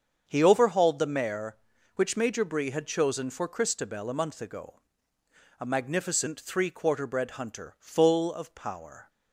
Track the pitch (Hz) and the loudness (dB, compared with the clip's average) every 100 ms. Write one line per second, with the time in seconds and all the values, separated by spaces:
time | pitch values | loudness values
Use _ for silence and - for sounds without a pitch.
0 | _ _ _ 143 165 202 233 180 170 147 | _ _ _ 6 8 8 6 6 2 4
1 | 147 143 117 104 110 _ _ _ _ - | -2 0 -2 -4 -8 _ _ _ _ -2
2 | 190 214 233 208 190 151 139 143 143 - | -2 0 -2 -2 -2 -2 -4 -6 -6 0
3 | 147 131 131 - 175 - 220 - 110 104 | 0 0 -6 -6 -8 -2 -2 -2 -6 -6
4 | 107 135 160 - 104 98 80 _ _ _ | -6 -4 -4 -6 -12 -10 -14 _ _ _
5 | _ _ _ _ _ _ 123 131 127 175 | _ _ _ _ _ _ -4 -4 -2 -4
6 | 180 165 147 156 - 185 185 - 160 143 | -2 -2 -2 -8 -6 -2 -2 0 0 0
7 | 135 127 127 - 120 - 80 _ - - | -2 -2 -4 -6 -10 -10 -16 _ -4 6
8 | 160 165 170 165 160 - 110 90 78 - | 6 6 0 -6 -14 -10 -10 -10 -14 -20
9 | - _ _ | -20 _ _